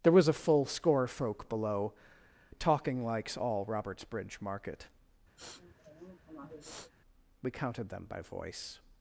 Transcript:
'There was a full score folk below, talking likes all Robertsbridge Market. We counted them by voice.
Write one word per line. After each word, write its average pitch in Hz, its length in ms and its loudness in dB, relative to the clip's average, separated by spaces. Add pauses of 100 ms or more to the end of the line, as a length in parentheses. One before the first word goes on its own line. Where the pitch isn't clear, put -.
'There 165 100 10
was 170 140 10
a 156 60 6
full 147 320 4
score 135 420 2
folk 117 400 -4
below, 107 460 -2 (640)
talking 139 440 2
likes 113 340 -2
all 107 280 0
Robertsbridge 101 760 -6
Market. 98 460 -8 (2500)
We 127 80 -2
counted 120 380 -6
them 92 200 -10
by 90 120 -8
voice. - 580 -10 (220)